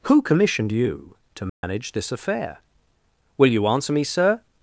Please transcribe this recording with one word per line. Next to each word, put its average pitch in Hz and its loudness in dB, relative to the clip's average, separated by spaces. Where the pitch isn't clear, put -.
Who 294 4
commissioned 156 0
you 90 -4
to - -10
manage 95 -8
this - -6
affair? 151 -6
Will 135 6
you 104 2
answer 135 0
me, 147 0
sir? 196 0